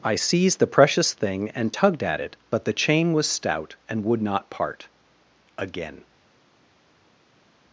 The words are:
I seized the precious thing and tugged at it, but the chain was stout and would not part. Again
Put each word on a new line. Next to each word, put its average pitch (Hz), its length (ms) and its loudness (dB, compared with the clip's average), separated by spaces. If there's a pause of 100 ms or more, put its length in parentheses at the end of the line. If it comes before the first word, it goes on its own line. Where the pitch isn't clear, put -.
I 110 120 0
seized 180 420 2
the 131 80 4
precious - 480 4
thing 98 360 -4
and 113 260 -4
tugged 175 300 2
at 78 180 -2
it, 73 160 -8 (160)
but 110 140 0
the 110 80 0
chain 165 400 2
was 151 140 0
stout 80 480 -6 (140)
and 110 140 -4
would 113 180 0
not 101 280 -2
part. - 400 -8 (680)
Again 85 500 -10 (1600)